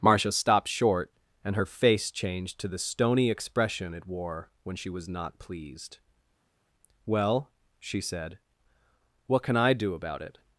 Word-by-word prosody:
Marcia 105 0 +6
stopped - - +4
short - - +2 0.3
and 100 0 -2
her 100 - +1
face 110 +1 +3
changed 90 -1 -5
to - - -4
the 95 -1 -7
stony 125 +5 +3
expression 110 -5 -1
it 85 +2 -13
wore 90 -3 -8
when 95 - -8
she 95 - -8
was 90 -1 -9
not 85 -3 -8
pleased. 75 -7 -13 1.1
"Well," 110 +5 +1 0.3
she 100 - -5
said, 85 0 -6 0.9
"What 130 -1 +3
can 120 - +1
I 125 +3 +6
do 105 -6 -2
about 80 - -8
it?" - - -14
95 Hz, 155 wpm, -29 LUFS, 90-110 Hz, 1.1 s, Marcia